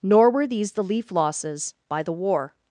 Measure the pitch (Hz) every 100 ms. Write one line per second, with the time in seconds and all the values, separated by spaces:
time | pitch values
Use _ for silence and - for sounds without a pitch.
0 | 190 208 233 269 285 226 208 - 190 220
1 | 226 180 156 156 156 147 - _ _ 151
2 | 160 165 190 165 139 _ _